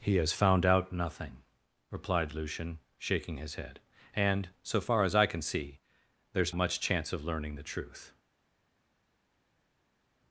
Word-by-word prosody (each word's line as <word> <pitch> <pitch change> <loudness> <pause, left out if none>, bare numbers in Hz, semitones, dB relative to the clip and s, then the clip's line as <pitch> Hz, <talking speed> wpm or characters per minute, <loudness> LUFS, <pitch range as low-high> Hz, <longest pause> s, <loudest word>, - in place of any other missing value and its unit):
"He 100 - +2
has 80 -2 +3
found 95 -3 +5
out 95 0 +5
nothing," 80 -7 -6 0.5
replied 85 -4 -1
Lucian, 80 +1 -6 0.2
shaking 80 - -2
his 75 +2 -8
head, - - -10 0.4
"and, 100 -2 +2
so 105 +2 0
far 110 +1 +3
as 95 - +1
I 105 0 +7
can 85 -6 -5
see, 70 -1 -4 0.5
there's 90 -1 +1
much 90 0 +1
chance - - 0
of 75 - -4
learning 75 -3 -4
the 70 0 -12
truth." - - -9
85 Hz, 140 wpm, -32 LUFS, 75-95 Hz, 0.5 s, I